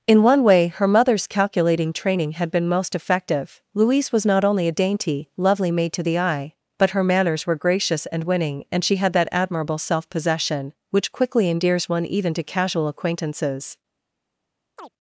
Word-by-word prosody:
In 220 Hz, -1 st, +7 dB
one 265 Hz, +4 st, +6 dB
way 185 Hz, -6 st, +6 dB
her 195 Hz, +3 st, -1 dB
mother's 220 Hz, 0 st, +4 dB
calculating 170 Hz, -5 st, 0 dB
training 175 Hz, -4 st, -1 dB
had 170 Hz, 0 st, -4 dB
been 170 Hz, 0 st, 0 dB
most 180 Hz, +1 st, -1 dB
effective. 180 Hz, -4 st, -2 dB
Louise 255 Hz, +7 st, +2 dB
was 225 Hz, -3 st, +1 dB
not 195 Hz, -2 st, +3 dB
only 200 Hz, -4 st, +2 dB
a 165 Hz, -, -3 dB
dainty, 185 Hz, -7 st, -2 dB
lovely 190 Hz, -1 st, +1 dB
maid 170 Hz, -1 st, -1 dB
to 175 Hz, -, -3 dB
the 170 Hz, 0 st, 0 dB
eye, 155 Hz, -5 st, -2 dB, 0.2 s
but 195 Hz, -2 st, +4 dB
her 195 Hz, -1 st, 0 dB
manners 185 Hz, -4 st, +1 dB
were 170 Hz, -, 0 dB
gracious 175 Hz, -1 st, 0 dB
and 165 Hz, 0 st, -5 dB
winning 160 Hz, -5 st, -2 dB
and 180 Hz, 0 st, -1 dB
she 200 Hz, -, +3 dB
had 190 Hz, -2 st, 0 dB
that 175 Hz, -3 st, +2 dB
admirable 165 Hz, -4 st, -2 dB
self 160 Hz, 0 st, -2 dB
possession 160 Hz, -4 st, -2 dB, 0.2 s
which 200 Hz, 0 st, 0 dB
quickly 250 Hz, -7 st, +1 dB
endears 175 Hz, +1 st, 0 dB
one 170 Hz, 0 st, -2 dB
even 180 Hz, -2 st, -2 dB
to 165 Hz, 0 st, -4 dB
casual 180 Hz, -1 st, -2 dB
acquaintances. 150 Hz, -4 st, -4 dB
175 Hz, 175 wpm, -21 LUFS, 165-195 Hz, 0.2 s, In